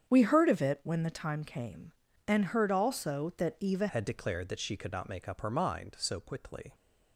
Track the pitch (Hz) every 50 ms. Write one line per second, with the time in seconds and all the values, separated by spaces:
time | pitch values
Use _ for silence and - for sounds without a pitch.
0 | _ _ 254 262 233 208 285 311 339 330 233 160 139 135 147 - _ 156 165 165
1 | 165 165 - - - 156 151 147 151 - - 147 120 113 - 156 180 165 _ _
2 | _ _ _ _ _ - 208 214 202 160 - 233 214 196 196 185 202 262 262 -
3 | - 156 143 143 147 175 - - 180 160 - _ 202 190 190 180 208 196 - 117
4 | 104 - 117 - - 110 90 87 92 98 104 - - - 110 - - 101 95 90
5 | 92 - 98 87 - - 90 - - 107 113 151 190 143 82 82 98 98 - -
6 | - - 101 85 - - 147 - - - - - - - - _ _ _ _ _
7 | _ _ _